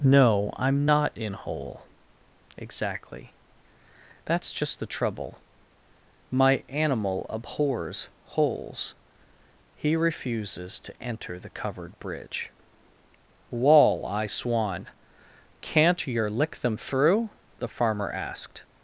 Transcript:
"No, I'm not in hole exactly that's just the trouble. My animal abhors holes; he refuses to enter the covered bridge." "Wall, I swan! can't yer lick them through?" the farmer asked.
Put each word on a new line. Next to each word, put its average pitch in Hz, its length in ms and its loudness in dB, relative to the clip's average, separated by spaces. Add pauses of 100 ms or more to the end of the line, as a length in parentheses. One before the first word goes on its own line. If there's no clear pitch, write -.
"No, 127 540 6
I'm 139 300 0
not 147 300 4
in 107 180 -4
hole 69 520 -8 (720)
exactly - 760 -6 (960)
that's 175 240 -2
just - 260 -2
the 117 60 -4
trouble. 73 540 -4 (920)
My 135 400 4
animal 123 640 0
abhors 113 760 -4 (160)
holes; - 680 -2 (840)
he 151 200 0
refuses 113 840 -2
to - 200 -8
enter 104 380 -6
the 110 100 -12
covered 92 480 -8
bridge." - 540 -8 (1000)
"Wall, 120 560 6
I 107 220 -2
swan! 110 580 -2 (760)
can't 165 440 2
yer 117 240 0
lick 120 320 -2
them 113 160 0
through?" 185 540 2 (260)
the 117 100 -4
farmer 107 440 0
asked. - 540 -8 (180)